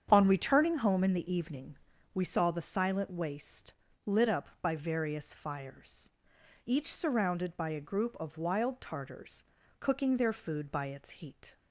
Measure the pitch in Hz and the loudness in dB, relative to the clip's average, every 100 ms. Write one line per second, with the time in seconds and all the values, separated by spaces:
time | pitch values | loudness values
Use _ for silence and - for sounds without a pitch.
0 | - 202 196 190 - 277 330 330 220 185 | 8 6 8 4 6 6 6 2 2 2
1 | 190 180 - 180 160 139 135 143 - _ | 2 0 0 -2 -2 -8 -10 -18 -20 _
2 | _ 185 180 214 175 165 - 196 185 190 | _ -2 0 2 2 0 -4 -2 0 0
3 | 196 175 160 143 - - - _ _ _ | -4 -4 -4 -4 -10 -12 -14 _ _ _
4 | - 202 233 160 - - 170 160 160 160 | 0 2 4 2 -4 -4 -2 -2 -2 -2
5 | 156 151 - - 156 143 135 - - - | -2 -4 -8 -10 -8 -8 -12 -16 -18 -16
6 | - _ _ _ - - - 269 - - | -18 _ _ _ -20 -18 -2 -2 -2 -2
7 | 320 240 185 175 180 - 160 156 147 196 | 0 2 0 0 -4 -4 -4 -4 -2 -2
8 | 233 - 160 156 165 196 240 247 - 147 | -2 -4 -8 -4 -2 0 0 -4 -8 -8
9 | 131 - - - _ _ _ _ - 269 | -8 -12 -14 -18 _ _ _ _ 0 2
10 | 269 254 233 214 - 151 147 147 139 139 | 2 2 2 0 -4 -6 -4 -6 -6 -8
11 | - - 143 - - - _ | -14 -16 -16 -14 -20 -20 _